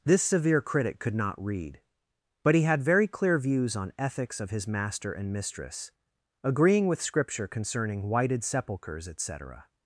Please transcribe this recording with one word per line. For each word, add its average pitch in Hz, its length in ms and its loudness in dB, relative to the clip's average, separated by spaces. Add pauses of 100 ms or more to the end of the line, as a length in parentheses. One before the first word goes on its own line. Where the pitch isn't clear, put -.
This 180 200 4
severe 160 380 4
critic 123 360 0
could 117 160 -2
not 104 280 -2
read, 92 380 -4 (640)
but 156 140 6
he 165 80 6
had 156 180 2
very 180 260 4
clear 180 300 2
views 131 380 2
on 95 240 -4
ethics 131 400 -4
of 101 100 -6
his 107 180 -4
master 104 460 -4
and 98 180 -4
mistress, - 600 -8 (520)
agreeing 175 440 4
with 170 120 0
Scripture - 480 -2
concerning 107 640 -4
whited 123 340 0
sepulchres, 90 640 -6
et 82 120 -14
cetera. 69 460 -10 (200)